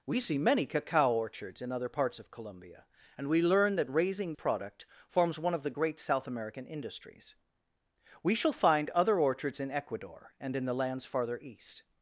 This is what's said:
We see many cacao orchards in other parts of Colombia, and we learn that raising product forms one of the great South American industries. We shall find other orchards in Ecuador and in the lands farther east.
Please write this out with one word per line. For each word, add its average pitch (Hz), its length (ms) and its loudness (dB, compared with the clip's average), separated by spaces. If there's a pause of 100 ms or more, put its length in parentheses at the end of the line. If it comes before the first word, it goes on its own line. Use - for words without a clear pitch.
We - 140 -2
see 160 180 2
many 196 280 2
cacao 143 480 4
orchards 110 480 -4
in 127 100 -6
other 123 180 -2
parts 135 280 0
of - 140 -12
Colombia, 92 540 -14 (340)
and 139 100 -6
we 165 140 4
learn 196 340 4
that 147 140 0
raising 180 420 0
product 104 540 -4 (240)
forms 170 300 2
one 170 140 0
of 151 100 -4
the 139 80 -2
great 156 280 -2
South 135 280 0
American 117 380 -8
industries. - 720 -12 (880)
We 185 100 2
shall 285 200 2
find 151 380 4
other 185 280 4
orchards 139 400 0
in 139 120 -4
Ecuador 98 680 -8
and 131 160 -6
in 131 100 -2
the 127 100 -2
lands 131 300 -2
farther 120 360 -2
east. - 420 -10 (180)